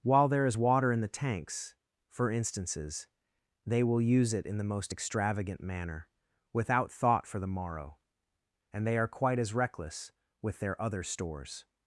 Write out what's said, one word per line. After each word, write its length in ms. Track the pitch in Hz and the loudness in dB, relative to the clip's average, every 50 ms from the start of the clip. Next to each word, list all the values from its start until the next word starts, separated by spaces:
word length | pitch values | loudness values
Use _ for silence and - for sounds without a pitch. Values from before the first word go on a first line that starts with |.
| - | 4
While 240 | 120 135 139 143 | 6 6 8 8
there 180 | 135 143 139 139 | 6 4 4 4
is 120 | 131 107 | 2 2
water 360 | 113 117 123 127 135 131 127 | 2 4 4 4 4 4 4
in 100 | 120 117 | 2 2
the 60 | 110 | 0
tanks, 680 | 101 - - 143 135 110 87 73 - - - - - _ _ _ _ _ _ _ | -2 -4 -4 -2 -2 -2 -2 -6 -8 -10 -10 -10 -12 _ _ _ _ _ _ _
for 220 | _ - - 123 113 | _ -4 -2 0 0
instances, 800 | 110 117 113 - - 104 92 - - - 76 76 76 - - _ _ _ _ _ _ _ _ _ _ _ _ | 0 0 -2 -2 -4 -6 -6 -6 -6 -6 -6 -6 -8 -10 -12 _ _ _ _ _ _ _ _ _ _ _ _
they 180 | 107 117 120 123 | 0 2 2 4
will 180 | 117 117 120 | 4 4 4
use 320 | 117 117 123 127 123 113 110 | 4 4 6 4 4 4 0
it 120 | 98 - | -2 -2
in 120 | - 104 | -2 -4
the 60 | 104 104 | -2 -2
most 300 | 104 104 101 95 - | -2 -2 -4 -4 -6
extravagant 680 | 92 - - - - 110 101 104 104 104 95 95 92 - | -8 -10 -8 -4 0 0 2 2 0 0 -4 -4 -6 -8
manner, 500 | - 92 92 90 87 85 80 78 82 _ _ _ _ _ _ _ _ _ - | -8 -8 -6 -6 -6 -6 -8 -10 -12 _ _ _ _ _ _ _ _ _ -4
without 380 | 117 110 - 123 123 127 - | -2 0 2 2 2 2 -2
thought 340 | - - - 120 120 98 - | -4 0 4 4 4 4 2
for 140 | - - 101 | -4 -6 -4
the 80 | 92 | -4
morrow; 500 | 95 95 92 90 87 82 78 71 71 73 _ _ _ _ _ _ _ _ _ _ _ _ _ _ _ | -2 -4 -4 -4 -6 -6 -8 -10 -12 -14 _ _ _ _ _ _ _ _ _ _ _ _ _ _ _
and 140 | - 104 107 | -6 -2 0
they 120 | 113 117 | 0 2
are 100 | 113 113 | 2 0
quite 320 | 110 - - 135 127 127 123 | -2 -2 0 0 2 2 2
as 140 | 117 101 107 | 0 0 0
reckless 580 | 120 123 117 - - 82 76 - - - - _ _ _ _ _ _ | 0 0 -2 -2 -10 -10 -10 -10 -12 -14 -16 _ _ _ _ _ _
with 180 | - 110 - - | -6 -6 -4 -2
their 200 | 107 98 92 - | -4 -4 -2 -2
other 220 | 110 113 104 95 85 | -4 -4 -4 -4 -6
stores. 600 | - - - 92 82 78 71 67 - - - - _ _ _ _ | -8 -6 -6 -6 -6 -6 -8 -10 -12 -14 -16 -18 _ _ _ _